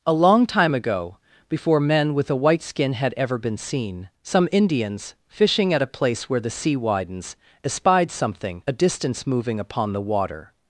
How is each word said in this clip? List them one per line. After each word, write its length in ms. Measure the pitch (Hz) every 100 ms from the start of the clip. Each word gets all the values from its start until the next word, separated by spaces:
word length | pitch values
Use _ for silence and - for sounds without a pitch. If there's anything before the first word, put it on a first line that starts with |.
| -
"A 60 |
long 340 | 160 175 220 247
time 260 | 214 165
ago, 440 | 135 117 95 87 - _ _ _
before 320 | 156 165 151
men 360 | 147 156 147
with 160 | 143 -
a 40 |
white 280 | 135 147 165
skin 300 | - - 139
had 200 | 120 131
ever 220 | - 131 127
been 200 | 120 107
seen, 520 | - 139 107 90 92 _
some 260 | - 190 175
Indians, 640 | 202 202 139 107 101 - _ _
fishing 480 | - 208 - 190
at 80 | 156
a 60 | 131
place 420 | - 131 113 -
where 80 | 127
the 120 | 113
sea 260 | - 160 139
widens, 600 | 113 98 87 92 - - _ _
espied 480 | 143 - 190 185 170
something 500 | - 123 101 98 87 -
a 60 |
distance 520 | 120 175 - 143 120 -
moving 320 | 123 113 110
upon 340 | 101 - 104
the 80 | 101
water. 500 | 101 104 92 78 76 _